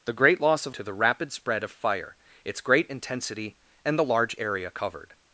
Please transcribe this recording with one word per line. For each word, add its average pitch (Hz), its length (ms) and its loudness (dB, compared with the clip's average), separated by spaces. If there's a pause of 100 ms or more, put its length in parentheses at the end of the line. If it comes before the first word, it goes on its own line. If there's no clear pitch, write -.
The 120 80 -4
great 147 280 4
loss 156 240 4
of 131 100 -10
to 120 100 -12
the 101 120 -8
rapid 117 380 2
spread 110 300 -2
of 104 80 -6
fire, 98 460 -4 (280)
its - 160 -6
great 139 280 2
intensity, 120 680 -8 (280)
and 151 120 2
the 160 80 2
large 117 320 2
area 98 340 -4
covered. 85 440 -8 (200)